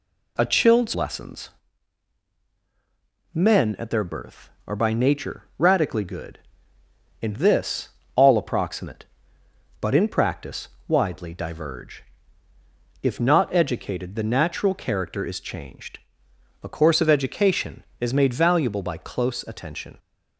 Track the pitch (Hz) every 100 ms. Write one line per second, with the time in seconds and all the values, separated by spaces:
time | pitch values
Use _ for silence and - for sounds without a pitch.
0 | _ _ _ - - - 233 233 233 87
1 | 78 - 50 - - _ _ _ _ _
2 | _ _ _ _ _ _ _ _ _ _
3 | _ _ _ 160 196 208 110 - 113 113
4 | 92 67 62 - - _ - 104 110 113
5 | 131 143 92 - - - 170 190 151 110
6 | 92 87 - - _ _ _ _ _ _
7 | _ _ 110 104 180 156 - - - _
8 | _ - 139 113 - 107 87 - 82 -
9 | - _ _ _ _ _ _ - 110 135
10 | 214 - 101 85 73 - - - - 156
11 | 98 87 85 85 85 80 73 62 65 -
12 | - _ _ _ _ - _ _ _ _
13 | 127 - 123 156 196 180 151 120 - 90
14 | 90 104 110 127 165 - 202 185 - 98
15 | 90 101 80 92 - 85 69 - - -
16 | _ _ _ _ _ _ 110 - 156 156
17 | 156 147 135 - 202 - - - - _
18 | 120 135 139 123 170 175 131 104 90 82
19 | - - 123 - - - 78 73 - -
20 | _ _ _